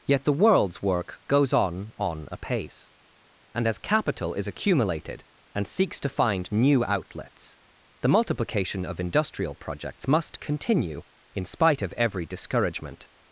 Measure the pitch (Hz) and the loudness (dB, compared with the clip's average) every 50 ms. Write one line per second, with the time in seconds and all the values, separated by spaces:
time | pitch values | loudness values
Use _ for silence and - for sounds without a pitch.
0 | _ - 139 135 - 151 143 147 196 226 190 135 107 92 82 - - 98 92 87 | _ 2 0 2 2 0 2 4 6 6 6 6 4 2 -2 0 0 2 2 2
1 | 87 - - - _ - 135 143 143 123 143 123 104 90 85 90 101 110 - - | 0 -4 -12 -18 _ 2 4 4 4 4 4 4 2 2 0 -4 -8 -8 -6 -4
2 | 104 90 80 78 78 - 92 - - - 127 113 80 82 - - - - _ _ | -2 -2 -2 -4 -6 -8 -10 -10 -6 -4 -4 -4 -4 -8 -10 -14 -14 -16 _ _
3 | _ _ _ _ _ _ _ _ _ _ - 117 117 113 110 - - - 208 220 | _ _ _ _ _ _ _ _ _ _ -4 0 0 0 0 -2 -2 0 0 2
4 | - - - - 87 85 80 101 95 104 - - - 202 185 143 113 95 82 78 | 2 0 -2 -2 -4 -2 -2 -2 -4 -4 -6 -2 0 2 4 4 4 2 0 -2
5 | - - 58 - - _ _ _ _ _ _ 104 104 - - - 98 - - - | -4 -8 -12 -12 -14 _ _ _ _ _ _ -4 -2 0 2 0 0 0 -2 -4
6 | - - - - 131 113 101 92 90 - 104 107 123 143 147 127 113 - 101 95 | -4 -4 0 2 2 2 2 0 -2 0 2 4 4 6 4 4 2 2 -2 -4
7 | - _ - 78 - - _ - - - - _ _ _ _ _ _ _ _ _ | -4 _ -12 -12 -12 -12 _ -6 -6 -6 -6 _ _ _ _ _ _ _ _ _
8 | - 120 160 214 233 - 139 - 113 - - 107 95 - - 95 90 78 87 85 | 2 4 4 4 2 0 -2 -2 -2 -2 -2 -2 -2 -2 -2 -4 -4 -4 -4 -4
9 | 90 87 87 147 151 - - - 92 76 71 _ - - 73 71 - 69 - - | -4 0 0 0 0 0 -2 -2 -4 -4 -4 _ -8 -8 -8 -6 -8 -10 -8 -4
10 | - - 139 165 156 - - - - - 147 147 - - 226 170 101 82 73 71 | 0 2 2 2 0 -2 -8 -8 -6 -6 -4 -4 0 0 2 2 0 -2 -4 -8
11 | - _ _ _ _ _ - 101 92 - - - 160 165 151 - 101 87 - - | -10 _ _ _ _ _ -6 -4 -4 -4 -2 2 2 2 2 0 -2 -6 0 0
12 | 120 110 - 95 85 85 95 - - - - 123 107 90 82 - 80 71 67 - | 0 0 0 -4 -4 -4 -6 -6 -4 -2 0 0 0 0 -2 -6 -10 -10 -12 -14
13 | - _ _ _ _ _ | -18 _ _ _ _ _